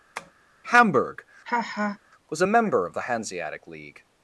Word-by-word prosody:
~Hamburg~ 240 -4 +4 1.0
was 155 - -7
a 185 - +4
member 215 0 +2
of - - -11
the - - -7
Hanseatic 115 -4 -7
League. 75 -3 -18
175 Hz, 115 wpm, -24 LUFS, -, 1.0 s, ~Hamburg~